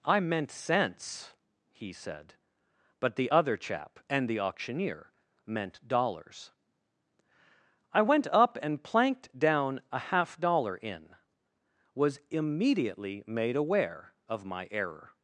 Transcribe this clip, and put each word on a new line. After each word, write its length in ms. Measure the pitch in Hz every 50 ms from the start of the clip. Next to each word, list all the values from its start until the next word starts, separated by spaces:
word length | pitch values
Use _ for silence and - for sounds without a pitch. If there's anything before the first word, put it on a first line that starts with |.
| -
"I 160 | 147 185 208
meant 300 | 185 165 165 160 147 -
cents," 840 | - - - - 160 202 170 98 90 - - - - - - - - _ _ _ _ _ _ _
he 240 | _ - 113 95 87
said, 420 | - - 98 80 76 76 80 - _ _ _ _ _ _ _ _ _ _ _ _ _
"but 160 | 127 123 -
the 140 | - 131
other 300 | 117 147 165 165 139 110
chap 420 | 101 - - 101 76 76 - _ - _
and 200 | - 139 139 127
the 120 | 113 113 107
auctioneer 720 | 98 95 - - - - 117 160 196 156 80 78 - _ _ _ _ _ _ _ _
meant 400 | - 110 110 101 92 - - -
dollars. 640 | 117 127 123 127 117 92 78 - - - - - - _ _ _ _ _ _ _ _ _ _ _ _ _ _ _ _ _ _ _ _ _ _ _ _ _ _ _ _
I 100 | - 208
went 260 | 214 214 294 302 247
up 300 | - - 202 240 247 - -
and 220 | - 151 151 143 -
planked 540 | - - 226 247 269 262 254 - - -
down 440 | 127 151 156 156 147 139 135 135 127 _ _
a 80 | - 127
half 400 | - - 190 180 170 - - -
dollar 380 | 165 175 175 160 123 101 92
in 380 | - - 110 92 82 80 78 - _ _ _ _ _ _ _ _ _ _ _ _ _ _ _ _
was 260 | 127 147 147 139 - _ _
immediately 960 | - 160 156 151 151 160 220 277 269 190 127 104 90 98 101 98 98 101 -
made 300 | - 113 113 113 117 123
aware 580 | 143 151 156 202 202 139 85 82 78 - - _ _ _
of 180 | - 113 107 98
my 220 | 95 92 92 92 -
error." 420 | 104 107 98 87 80 73 - - _ _